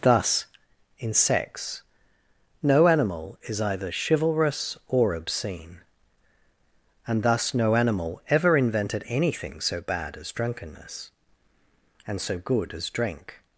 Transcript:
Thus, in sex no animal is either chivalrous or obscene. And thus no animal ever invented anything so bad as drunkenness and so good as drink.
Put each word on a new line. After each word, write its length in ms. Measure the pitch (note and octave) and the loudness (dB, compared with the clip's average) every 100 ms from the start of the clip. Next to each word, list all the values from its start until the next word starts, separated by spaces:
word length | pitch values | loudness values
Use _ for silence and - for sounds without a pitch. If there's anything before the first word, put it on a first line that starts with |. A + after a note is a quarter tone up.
Thus, 440 | B2+ A#2 - - - _ _ _ _ _ | 6 4 4 -2 -4 _ _ _ _ _
in 140 | A2+ | -2
sex 720 | G#2 - G#2+ - - - - _ _ _ _ _ _ _ _ | 0 2 2 0 -10 -12 -12 _ _ _ _ _ _ _ _
no 240 | D3 C#3 E3+ | 4 6 6
animal 520 | D#3+ A2 E2+ E2+ - | 6 2 -2 -10 -12
is 160 | - G#2+ | -8 -2
either 320 | G#2+ F#2+ F#2+ | -2 -2 -4
chivalrous 840 | - - D#3 D#3+ D#3 D3+ - - - _ | -6 0 2 2 2 0 0 -10 -12 _
or 280 | B2+ A2 | 2 2
obscene. 640 | E2 E2 - G#2+ F2 D#2+ E2+ _ _ _ _ _ _ _ _ _ _ _ _ - | 0 -4 -6 -6 -8 -12 -20 _ _ _ _ _ _ _ _ _ _ _ _ -2
And 160 | A2+ | 2
thus 320 | A#2 A#2 - | 2 2 0
no 220 | B2 A2 A2+ | 2 4 4
animal 440 | A#2+ G2+ E2 - - | 2 0 -2 -6 0
ever 280 | D3+ F3 D#3 | 2 4 4
invented 480 | B2 G#2+ G2+ G#2+ - | 4 0 -2 -4 -4
anything 540 | B2 E3 - D2+ D#2 | 0 0 -2 -10 -6
so 200 | - F2 | -6 -4
bad 360 | F2 F2+ D2+ D#2 | -4 -4 -4 -10
as 160 | D#2 | -10
drunkenness 760 | - A#2+ A#2 D#2+ D2+ - - - _ _ _ _ _ _ _ _ _ - | -4 -4 -4 -10 -14 -16 -16 -16 _ _ _ _ _ _ _ _ _ -8
and 140 | G2 | -6
so 180 | - F2+ | -4 -6
good 360 | - B2 F2 | 0 0 0
as 160 | D#2+ F#2 | -8 -8
drink. 500 | - A2+ D2 - - _ | -4 -4 -6 -16 -20 _